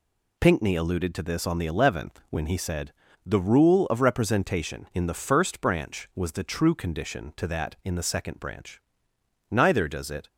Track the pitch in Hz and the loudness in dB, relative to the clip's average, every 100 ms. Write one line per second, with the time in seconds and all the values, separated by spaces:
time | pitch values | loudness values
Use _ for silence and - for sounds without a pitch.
0 | _ _ _ _ 170 175 107 85 82 90 | _ _ _ _ 4 6 2 2 2 0
1 | 90 82 82 85 92 85 82 85 135 82 | -2 -4 -6 -4 -2 -2 -2 2 2 2
2 | 50 - _ 78 76 92 - 76 73 _ | -10 -16 _ -6 -2 -4 -4 -6 -8 _
3 | _ _ 92 101 90 127 165 190 - 117 | _ _ -2 0 4 6 6 6 2 2
4 | 127 123 107 107 92 92 - - - 92 | 2 2 0 0 0 -4 -6 -10 -8 -4
5 | 87 85 - 139 185 - 120 87 69 - | -2 -4 0 2 2 -2 -2 -2 -6 -12
6 | - - 87 98 87 - 160 165 90 76 | -12 -6 -6 -6 -8 0 2 2 -4 -6
7 | - - 58 - 82 82 76 - 95 87 | -8 -10 -12 -8 -4 -4 -6 -6 -4 -2
8 | - 92 - - 71 52 - - _ _ | -2 -4 -6 -10 -10 -12 -18 -20 _ _
9 | _ _ _ _ _ 107 170 139 78 69 | _ _ _ _ _ 2 4 4 0 -4
10 | 71 73 - | -8 -10 -10